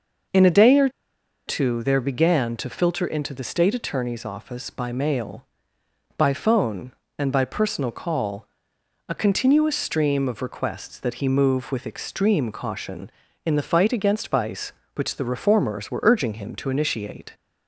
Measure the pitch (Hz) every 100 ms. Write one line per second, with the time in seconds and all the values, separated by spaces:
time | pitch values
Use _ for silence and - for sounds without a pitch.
0 | _ _ _ 190 185 170 226 277 277 _
1 | _ _ _ _ - - 131 117 117 135
2 | 123 123 160 160 117 117 123 - 175 -
3 | 180 151 143 127 127 - 180 233 - 131
4 | 123 117 110 101 - 123 - - 123 120
5 | 147 135 107 113 _ _ _ _ _ _
6 | _ - 147 135 214 226 120 101 127 _
7 | _ - 143 131 127 - 214 - 131 -
8 | 175 151 104 101 _ _ _ _ _ _
9 | - 160 208 196 254 294 311 - - 160
10 | 147 143 135 110 127 - 120 85 - -
11 | 123 - 135 135 139 131 - 127 117 -
12 | - - 202 185 120 - 117 101 - 92
13 | 101 _ _ _ - 147 - 170 208 226
14 | 202 208 - 127 110 - - _ _ -
15 | 135 - 123 123 - 214 123 104 - 123
16 | - 240 117 107 101 101 - 131 151 113
17 | 101 - - - _ _